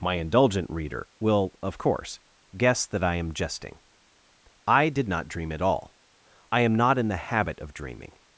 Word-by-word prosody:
My 90 0 0
indulgent 95 +2 +3
reader 80 -1 -7
will, 100 -4 +2
of - - -6
course, - - -2 0.4
guess 125 +3 +3
that 105 -2 -4
I 90 -1 +2
am 85 -2 -5
jesting. - - -6 0.9
I 145 +3 +6
did 140 -5 -2
not 85 -4 -3
dream 80 0 -7
at 80 - -8
all. - - -1 0.6
I 120 - +5
am 115 -2 +4
not 125 +3 +5
in 115 -3 +1
the 100 - -2
habit 80 - -2
of 75 -1 -14
dreaming. 65 -5 -13
95 Hz, 180 wpm, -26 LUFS, 80-120 Hz, 0.9 s, I